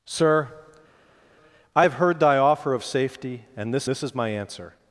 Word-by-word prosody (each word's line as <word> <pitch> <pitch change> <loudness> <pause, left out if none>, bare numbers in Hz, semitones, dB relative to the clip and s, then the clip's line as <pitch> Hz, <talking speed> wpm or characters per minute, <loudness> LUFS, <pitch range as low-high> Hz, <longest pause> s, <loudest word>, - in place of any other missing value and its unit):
"Sir, 155 -4 +1 1.3
I - - +7
have 175 - +4
heard 175 -1 +1
thy 145 -3 +5
offer 145 0 +2
of 120 - -5
safety, 130 -2 -5
and 110 +2 -7
this 135 -1 -3
this 130 +2 -4
is 135 -2 -7
my 120 -3 -3
answer. 105 -2 -10
135 Hz, 170 wpm, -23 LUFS, 125-150 Hz, 1.3 s, I